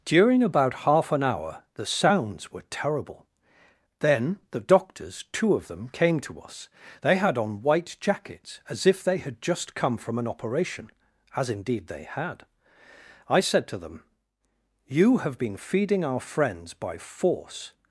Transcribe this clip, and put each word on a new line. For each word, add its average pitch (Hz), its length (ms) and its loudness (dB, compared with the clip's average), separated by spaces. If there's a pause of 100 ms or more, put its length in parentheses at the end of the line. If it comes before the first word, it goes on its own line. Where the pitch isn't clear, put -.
During 240 380 6
about 139 420 2
half 156 260 4
an 139 120 2
hour 80 400 -4 (120)
the 110 100 -8
sounds 147 640 0
were 90 180 -12
terrible. - 580 -6 (720)
Then 147 400 2 (100)
the - 100 -6
doctors, - 720 2
two 214 220 2
of 107 140 -2
them, 95 220 -12
came 170 320 2
to 80 180 -14
us. - 300 -18 (320)
They 160 160 4
had 180 200 2
on 107 240 -2
white 151 380 0
jackets, - 680 -6
as - 200 0
if 190 160 4
they 185 140 0
had 135 260 -10
just - 320 -4
come 127 220 0
from 117 200 -6
an 120 100 -4
operation, 117 640 -6 (460)
as 131 160 -2
indeed 101 340 -4
they 73 180 -12
had. - 420 -10 (840)
I 156 120 4
said - 260 0
to 113 100 -8
them," 82 260 -14 (840)
You 220 300 4
have 143 200 -4
been 107 180 -4
feeding 196 480 0
our 131 160 -2
friends 95 540 -2
by 87 240 -8
force - 760 -4 (160)